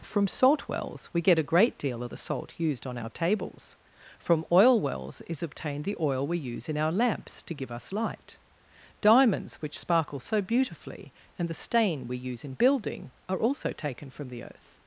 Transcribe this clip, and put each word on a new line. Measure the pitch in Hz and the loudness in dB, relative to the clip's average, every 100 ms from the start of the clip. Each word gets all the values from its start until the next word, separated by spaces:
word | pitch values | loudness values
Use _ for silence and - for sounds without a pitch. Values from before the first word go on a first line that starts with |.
From | - 202 202 | -2 0 0
salt | - 262 302 - | 4 4 4 0
wells | - - - - | -6 -6 -8 -4
we | 170 | 0
get | 170 165 | 4 4
a | |
great | 143 165 226 - | 4 4 4 2
deal | 139 117 | -4 -4
of | 120 | -6
the | 131 | -8
salt | - 135 117 - | -4 -4 -4 -4
used | 165 131 131 | -2 -2 -6
on | 123 | -6
our | 113 | -8
tables. | - 170 202 - - - - _ _ - - | -2 0 0 -2 -10 -16 -18 _ _ -20 -12
From | - 160 - | 0 0 4
oil | 175 240 240 | 6 8 6
wells | 143 131 131 - | 2 -4 -6 -10
is | - 165 | -8 -6
obtained | 156 - 156 143 | -6 -6 -6 -4
the | 156 - | -4 -2
oil | 151 131 143 | 0 0 0
we | 175 | -2
use | 131 120 143 | -2 -6 -4
in | 147 | -2
our | 156 | 0
lamps | 180 240 151 - - | 2 0 -2 -8 -14
to | - | -10
give | 143 127 | -8 -6
us | 120 - | -8 -6
light. | 202 220 - - - _ _ _ - - _ | -4 -4 -6 -16 -20 _ _ _ -20 -20 _
Diamonds | 214 240 254 139 123 - | 8 8 6 2 -4 -8
which | 151 - | -8 -8
sparkle | - 170 147 139 | 0 0 0 -6
so | - 214 | -2 -2
beautifully, | 185 233 262 165 - - - _ - - | 2 0 0 -4 -12 -12 -14 _ -20 -4
and | 170 | -4
the | |
stain | 165 - 233 214 147 123 | -4 0 2 2 -2 -4
we | 127 | -6
use | 127 120 | -4 -6
in | 139 | -8
building, | 135 247 277 165 - 135 _ - | 2 4 4 -2 -6 -12 _ -6
are | 190 | 0
also | 233 277 135 | 0 0 -4
taken | - 147 127 135 | -2 -6 -6 -12
from | - 131 | -10 -10
the | 123 | -8
earth. | 113 - _ _ | -10 -16 _ _